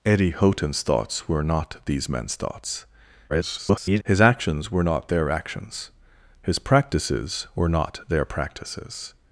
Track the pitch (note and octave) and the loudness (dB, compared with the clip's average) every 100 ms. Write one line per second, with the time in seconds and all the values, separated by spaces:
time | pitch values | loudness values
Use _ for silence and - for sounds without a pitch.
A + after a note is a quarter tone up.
0 | G#2+ G#2 F#2 D#2+ G2 G2 D2+ C#2 - B1 | 4 4 4 4 4 4 -2 -2 0 0
1 | A1 - - D#2+ D2+ D#2+ D#2 - - C#2 | 0 -8 -2 0 2 0 -2 -8 -4 -4
2 | B1+ B1+ A1 - - - - - - _ | -2 -6 -6 -6 -8 -8 -10 -10 -12 _
3 | - - _ - - - - A2+ - G#2 | -20 -20 _ -2 -2 -6 0 0 2 0
4 | - F#2+ A2+ B2 - D2+ D2+ F2+ F2 D#2 | 2 6 6 6 -2 -4 -2 0 2 0
5 | - F2 D2+ D#2 - - - - - _ | 0 0 0 -2 -6 -12 -12 -14 -14 _
6 | _ _ _ _ - F2 - C#3 - D#2 | _ _ _ _ -4 -4 4 4 4 -2
7 | - A#1+ B1+ - - - E2+ E2 - - | 0 -4 -4 -10 -8 -2 2 2 0 -8
8 | - D#2+ C2+ - C#2+ - - - - - | -2 -2 0 -4 -6 -8 -12 -12 -14 -14
9 | - _ _ | -16 _ _